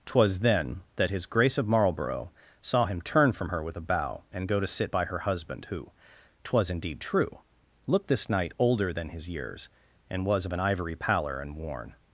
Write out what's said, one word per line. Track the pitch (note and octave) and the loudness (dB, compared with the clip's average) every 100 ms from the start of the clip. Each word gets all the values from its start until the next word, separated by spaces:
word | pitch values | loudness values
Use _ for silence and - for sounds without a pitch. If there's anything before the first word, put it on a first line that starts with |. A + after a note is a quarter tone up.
'Twas | - B2+ G#2 F#2 | 2 4 4 4
then | A#2 F#2+ C2+ E2 - | 2 2 0 -8 -12
that | - F2+ | -2 0
his | F#2+ | 0
Grace | - A2+ C3 - | -2 2 2 2
of | G#2+ | 2
Marlborough | A2+ G2 D2+ B1+ B1 - _ - _ | 4 2 0 -4 -4 -8 _ -20 _
saw | - B2+ | -2 0
him | G#2 F2+ | 0 -2
turn | - D#3 C#3+ | 2 6 6
from | - F2 | 4 -2
her | E2+ | -2
with | D#2+ E2+ | -4 -8
a | E2 | -2
bow | F2 C#2+ G1+ _ | 0 0 -6 _
and | F#2 F#2 | -6 0
go | G2+ | 0
to | F#2+ | 2
sit | - G2+ | 0 0
by | F#2+ | 0
her | F2+ F2 | -2 -2
husband, | G2+ F#2 - C2 - | -2 -2 -4 -12 -8
who, | F2+ A1+ _ - - _ _ | -8 -10 _ -20 -20 _ _
'twas | - A#2+ F2+ | 0 2 2
indeed | F2 E2 D2 | -2 -4 -8
true, | - G3 - - _ _ _ _ - | -2 0 0 -6 _ _ _ _ 0
looked | F#3+ - | 0 2
this | B2+ - | 0 2
night | G2 E2+ - | 0 -2 0
older | A#2+ A#2 F#2 | 2 4 0
than | E2+ D#2+ | -2 -6
his | D#2+ E2+ | -8 -8
years, | D#2+ B1 G1+ - _ _ _ _ | -6 -8 -10 -16 _ _ _ _
and | F#2 F#2+ | -4 0
was | G2+ | 0
of | F2+ | 0
an | F2 | 0
ivory | G2 F#2 E2+ D#2+ | 0 0 -2 -4
pallor | - F#2+ D2 C2+ | 0 0 0 -6
and | C#2+ D2+ | -8 -8
worn. | D#2+ B1+ A#1 - _ | -8 -8 -10 -16 _